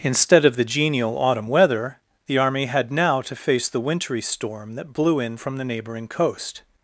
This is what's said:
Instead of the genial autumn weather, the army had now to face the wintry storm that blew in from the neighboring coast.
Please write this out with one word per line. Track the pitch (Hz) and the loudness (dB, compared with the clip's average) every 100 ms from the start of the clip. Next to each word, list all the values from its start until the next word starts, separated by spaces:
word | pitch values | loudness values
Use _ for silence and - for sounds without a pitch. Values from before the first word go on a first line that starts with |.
Instead | 143 127 - 175 | 0 0 6 6
of | 143 | 6
the | 123 | 2
genial | 113 135 156 135 113 117 | -2 0 0 0 -2 0
autumn | 131 117 110 | 0 0 0
weather, | 147 185 110 127 - _ _ - | 4 4 2 -4 -12 _ _ -2
the | 135 | 2
army | 135 135 135 | 2 0 0
had | 135 120 | -2 -2
now | 143 175 131 | 0 0 0
to | - 131 | -4 -6
face | - 127 - | 0 0 0
the | 127 | -4
wintry | 127 170 - 120 | -2 -4 -4 -6
storm | - - 110 107 107 117 | -6 -6 -8 -8 -12 -12
that | 165 | -8
blew | 131 160 151 | 0 2 2
in | 117 113 | -2 -6
from | 139 135 | -8 -6
the | |
neighboring | 127 117 107 113 113 | -4 -6 -6 -10 -8
coast. | - 160 101 - - _ _ | 0 0 -2 -12 -14 _ _